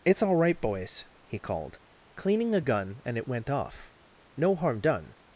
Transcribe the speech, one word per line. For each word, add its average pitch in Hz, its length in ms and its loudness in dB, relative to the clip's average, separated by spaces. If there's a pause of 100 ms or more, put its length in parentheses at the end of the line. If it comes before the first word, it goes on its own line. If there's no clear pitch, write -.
"It's 185 200 4
all 190 120 4
right, 165 240 4
boys," 98 460 -4 (200)
he 104 140 -8
called. 80 400 -6 (360)
"Cleaning 220 400 0
a 185 60 4
gun 107 460 0
and 117 120 -4
it 113 100 -4
went 123 240 -4
off. - 440 -6 (420)
No 185 180 4
harm 151 240 0
done!" 101 360 0 (200)